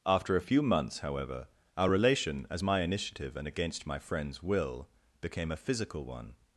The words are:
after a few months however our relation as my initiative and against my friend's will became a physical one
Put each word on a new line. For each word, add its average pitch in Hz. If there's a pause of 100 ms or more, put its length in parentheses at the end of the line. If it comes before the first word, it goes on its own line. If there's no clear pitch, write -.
after 95
a 90
few 139
months 80
however 67 (300)
our 95
relation 95
as 87
my 98
initiative 82
and 73
against 82
my 71
friend's 73
will 71 (340)
became 85
a 80
physical 113
one 60 (200)